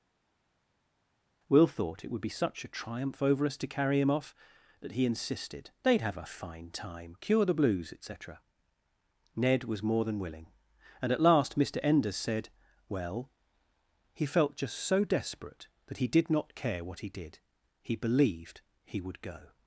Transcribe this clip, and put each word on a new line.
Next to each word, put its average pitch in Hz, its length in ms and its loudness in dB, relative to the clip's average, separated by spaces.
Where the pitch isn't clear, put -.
Will 156 180 10
thought 87 380 -4
it - 60 -10
would 113 100 -4
be 110 80 -4
such - 360 -6
a - 40 -14
triumph 127 520 -8
over 139 240 4
us 143 140 -2
to 143 80 -4
carry 139 340 0
him 139 100 4
off, 143 240 -2
that - 120 -10
he 127 120 2
insisted. - 680 -4
They'd 247 180 4
have 110 160 -4
a 85 100 -10
fine 82 440 -12
time! 85 500 -10
cure 214 240 2
the 180 100 2
blues! 107 380 2
et - 100 -16
cetera. - 380 -14
Ned 127 280 2
was 107 180 -4
more 110 220 2
than 107 160 -2
willing; 82 320 -8
and 123 100 -2
at 131 100 0
last 156 360 6
Mister - 260 0
Enders 143 340 2
said, 110 320 -4
Well! 95 400 -4
he 147 120 -2
felt 151 280 2
just - 240 -6
so 196 240 2
desperate - 640 -4
that - 100 -10
he 127 100 0
did 160 240 4
not - 240 0
care 87 300 -4
what 90 160 -10
he 104 80 -8
did; 82 320 -12
he 113 140 -2
believed 113 640 2
he 101 160 -6
would 92 200 -10
go. 80 280 -14